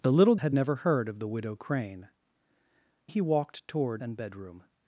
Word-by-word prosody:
The 130 - +4
little 195 - +8
had 155 -8 0
never 140 +1 +2
heard 130 -5 +1
of 105 -1 -9
the 110 - -5
Widow 110 0 -5
Crane. 100 -3 -6 1.0
He 210 - -2
walked 155 -4 -1
toward 130 -7 -3
and 115 -2 -8
bedroom. 95 -5 -12
125 Hz, 170 wpm, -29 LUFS, 105-150 Hz, 1.0 s, little